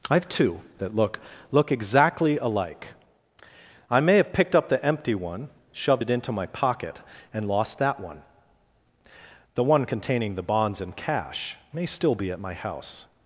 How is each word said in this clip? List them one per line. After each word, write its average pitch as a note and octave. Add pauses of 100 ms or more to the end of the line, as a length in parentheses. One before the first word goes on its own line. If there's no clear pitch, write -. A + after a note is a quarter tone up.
I C#3+
have F3+
two F2+ (180)
that G2
look G#2+ (320)
look D3
exactly D3
alike. G2+ (1000)
I A#2+
may F3
have -
picked -
up D#3
the C3
empty C#3+
one, F2+ (220)
shoved B2+
it A#2
into B2
my F#2+
pocket, A#2+ (320)
and G#2+
lost G2+
that C#3
one. D#2 (1300)
The B2
one C#3
containing A#2
the F2+
bonds G#2+
and F2+
cash - (160)
may E3
still D3+
be G2
at F2
my F#2+
house. - (200)